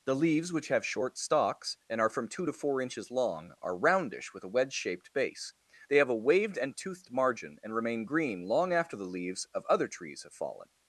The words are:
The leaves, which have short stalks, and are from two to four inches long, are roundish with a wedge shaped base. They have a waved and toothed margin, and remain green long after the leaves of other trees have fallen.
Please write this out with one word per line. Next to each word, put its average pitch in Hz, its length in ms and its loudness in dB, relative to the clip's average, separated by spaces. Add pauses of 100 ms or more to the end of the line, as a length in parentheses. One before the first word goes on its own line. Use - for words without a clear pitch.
The 135 100 2
leaves, 165 360 2
which 165 180 -2
have 120 140 4
short - 360 -2
stalks, - 580 0 (100)
and 113 140 0
are 110 80 6
from 117 180 -2
two 175 200 -4
to 143 80 0
four 139 280 0
inches 120 300 -8
long, 95 500 -2
are 90 140 -2
roundish 135 580 0
with 98 120 -14
a 92 40 -10
wedge 131 220 2
shaped - 400 -6
base. - 420 -4 (360)
They 143 80 6
have 139 140 6
a 117 60 2
waved 180 420 4
and 135 180 -4
toothed 185 340 -10
margin, 123 520 0
and 110 100 -10
remain 113 320 -2
green 117 400 -2
long 151 300 2
after 170 240 0
the 98 100 -6
leaves 90 460 -6
of 95 140 -4
other 165 200 4
trees 78 360 -12
have 73 100 -18
fallen. 52 340 -10 (220)